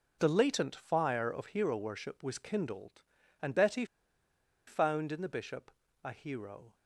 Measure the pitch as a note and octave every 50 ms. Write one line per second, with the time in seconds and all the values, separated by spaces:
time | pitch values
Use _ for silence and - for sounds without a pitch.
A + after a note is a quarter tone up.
0 | _ _ _ _ E3+ D#3 D#3 G3 C4 C#4+ C4 - D#3 C3+ - - - - E3 D#3+
1 | D#3+ C#3+ B2 A#2 A#2 A#2 - - - - - G3+ G#3+ E3 A#2+ G#2+ G#2 A2 G#2 -
2 | - - - _ - C3+ B2 - - - G#3 G#3+ F3 A2+ G2+ F#2+ G2+ - _ -
3 | _ _ _ _ _ _ _ _ - C#3 C3 F3+ G3+ G#3 - B3 A#3+ - _ _
4 | _ _ _ _ _ _ _ _ _ _ _ _ _ - - - D#3+ D3+ D3+ D#3
5 | D#3 D3 D#3 D3+ F#3 E3+ C#3 A#2+ - - C3 - _ - _ _ _ _ _ _
6 | - C3+ G#2+ - - D3+ C3+ A#2 G#2 G2+ G2+ G2+ A#2 A#2 _ _ _